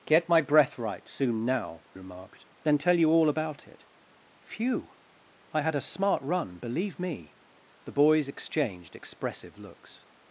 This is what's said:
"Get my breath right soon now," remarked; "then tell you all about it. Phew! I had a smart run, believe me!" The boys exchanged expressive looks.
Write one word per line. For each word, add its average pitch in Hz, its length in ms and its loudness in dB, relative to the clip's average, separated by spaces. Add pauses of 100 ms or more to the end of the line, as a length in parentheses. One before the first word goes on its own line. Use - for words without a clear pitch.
"Get 156 220 4
my 165 140 4
breath 147 360 4
right 107 300 -6
soon 117 380 -2
now," 98 380 -4 (100)
remarked; 92 520 -14 (180)
"then 151 140 4
tell 175 200 2
you 165 120 4
all 160 200 6
about 151 380 -4
it. - 180 -20 (540)
Phew! - 520 -4 (600)
I 151 100 0
had 147 140 0
a 135 60 2
smart 190 400 0
run, 131 360 -4
believe 143 420 -4
me!" 135 360 -6 (480)
The 123 80 -10
boys 147 360 4
exchanged 101 680 -6
expressive - 640 -10
looks. - 480 -18 (240)